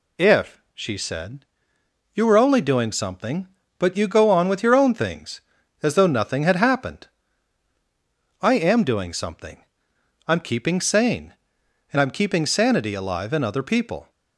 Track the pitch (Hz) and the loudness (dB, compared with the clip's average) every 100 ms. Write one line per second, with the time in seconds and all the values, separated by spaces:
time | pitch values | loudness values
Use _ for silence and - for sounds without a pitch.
0 | _ - 185 151 87 _ _ - - 101 | _ 0 4 4 2 _ _ -14 -10 -8
1 | - 82 87 139 _ _ _ _ _ _ | -8 -8 -10 -14 _ _ _ _ _ _
2 | _ - 226 208 247 202 143 127 113 - | _ -2 4 4 4 2 2 0 0 -4
3 | 98 92 107 143 185 _ _ _ 180 185 | -8 -8 -8 -8 -8 _ _ _ -2 0
4 | 208 220 214 180 180 196 233 262 269 226 | 0 4 4 4 2 0 2 4 4 0
5 | 101 78 76 - _ _ _ _ 156 156 | -4 -6 -14 -18 _ _ _ _ 0 4
6 | 190 123 104 135 156 180 240 254 87 76 | 4 2 0 0 0 2 0 0 -4 -14
7 | - _ _ _ _ _ _ _ _ _ | -20 _ _ _ _ _ _ _ _ _
8 | _ _ _ _ 202 254 165 233 147 107 | _ _ _ _ 0 2 2 2 2 -2
9 | 87 - 87 82 78 - _ _ _ _ | -4 -8 -10 -10 -18 -20 _ _ _ _
10 | _ _ - 165 - 117 160 180 - 208 | _ _ -4 -4 -2 -4 -2 -2 0 0
11 | 240 110 76 _ _ _ _ _ _ 143 | 0 -4 -10 _ _ _ _ _ _ -2
12 | 139 - 202 180 151 - 240 220 104 98 | -2 -2 -2 -2 -2 0 0 0 -2 -6
13 | 95 87 104 156 113 135 131 233 226 78 | -4 -6 -4 -2 -2 -4 -2 -4 -4 -12
14 | - _ _ | -14 _ _